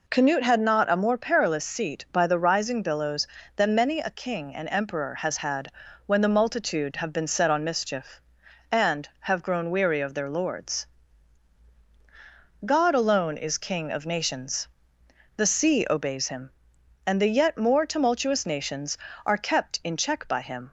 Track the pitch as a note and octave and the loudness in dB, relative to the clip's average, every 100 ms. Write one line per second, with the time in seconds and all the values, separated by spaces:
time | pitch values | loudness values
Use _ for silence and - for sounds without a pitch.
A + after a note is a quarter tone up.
0 | _ - C4 E4 B3 A#3 A3 A3 - F3 | _ 4 6 4 4 4 4 2 4 2
1 | G#3+ B3 - E4 G3+ D#3 - - F#3+ C#3 | 2 0 2 2 2 0 -4 -4 -6 -6
2 | - F3+ F3 F3 F3 G3 G#3+ A#3+ F3+ D3+ | -2 2 2 4 4 2 0 -4 -2 -2
3 | D3 D3 - - - - G#3 G#3+ B3+ D#4+ | -2 -4 -8 -10 -14 0 2 4 2 -2
4 | - - B3+ G#3 C#3+ - - G3+ G#3 E3 | -6 -8 -8 -6 -8 -8 -4 -4 -2 -4
5 | C3+ B2+ D#3 D#3 D3+ C#3 C#3 - - - | -4 -4 -4 -2 -4 -4 -6 -18 -20 -18
6 | - G3+ G#3 G#3 A3+ A#3 - D#3+ C#3+ - | 0 2 4 4 2 0 -4 -4 -4 -4
7 | E3 E3 D#3+ - E3 D3+ D#3 D#3+ - C3 | -4 -4 -2 2 2 2 0 -4 -6 -10
8 | - - _ _ - - _ A3+ F#3+ D3 | -10 -20 _ _ -20 -20 _ 2 2 0
9 | D3 _ - F#3 F#3+ F3 E3+ F#3 F#3 D3+ | -6 _ -2 -2 0 -2 0 0 2 0
10 | C#3 C#3 C#3 D#3 F3+ G2 - - - _ | -2 -4 -4 -2 -4 -6 -8 -8 -8 _
11 | _ _ _ _ _ _ - _ _ _ | _ _ _ _ _ _ -20 _ _ _
12 | _ - - - _ _ G#3 D4 F4 C#4 | _ -20 -20 -20 _ _ 2 4 4 4
13 | G#3+ G3+ E3 D3+ D#3 - - F3+ D#3 C#3+ | 4 4 2 -2 -4 -6 -4 -4 -2 -4
14 | D#3 E3+ D#3 C3+ C3 - - _ _ _ | -2 -2 -4 -6 -8 -8 -10 _ _ _
15 | _ _ _ - G#3 - D#4 C4+ - D#3 | _ _ _ -2 0 2 2 2 2 0
16 | C#3+ C3+ - C3 C3 _ _ _ _ _ | -2 -4 -6 -8 -12 _ _ _ _ _
17 | - G3 G#3 A3+ D#4+ - A3 C#4 D#4 D#4+ | -2 2 2 4 2 2 2 2 2 2
18 | B3+ A#3+ C4+ C#4 F3+ D3 - C#3 D3 - | 2 2 -2 -2 -2 -4 -4 -6 -6 -10
19 | - - - G#3 - D#4 - - E3+ E3 | -12 -8 -2 -2 0 0 0 -8 -6 -4
20 | - D4+ - B2 B2+ B2+ B2 | -2 -4 -4 -6 -4 -12 -10